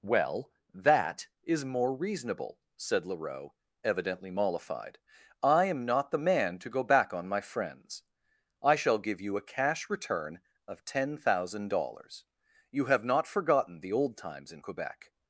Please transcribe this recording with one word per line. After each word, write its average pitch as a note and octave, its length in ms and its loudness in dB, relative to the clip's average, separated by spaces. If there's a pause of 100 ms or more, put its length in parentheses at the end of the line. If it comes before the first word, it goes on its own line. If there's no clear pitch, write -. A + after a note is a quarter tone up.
"Well, G2 500 0 (200)
that F#2+ 560 2 (160)
is D#3 200 0
more C3 300 0
reasonable," B2+ 640 -4 (160)
said F#2 300 0
Leroux, D2+ 460 -8 (320)
evidently F#2 460 -2
mollified. F2 680 -2 (440)
"I D#3 240 6
am D3+ 200 -2
not B2 260 0
the D#3+ 60 0
man C#3 420 2
to F#2 100 -12
go C3 140 -2
back B2+ 300 4
on F2 140 -4
my G2+ 140 -2
friends. - 600 -8 (580)
I D3 140 6
shall C3 220 2
give G#2 240 -4
you G2 160 -4
a G#2 40 -2
cash - 480 -2
return E2 520 -6 (260)
of - 180 -14
ten C#3 320 -2
thousand G2+ 520 0
dollars. D#2 560 -4 (460)
You C#3 140 0
have B2 180 4
not B2+ 240 2
forgotten C#3+ 520 2
the F#2 140 -4
old B2 240 0
times C#2+ 340 -10
in D#2+ 100 -16
Quebec?" - 520 -10 (180)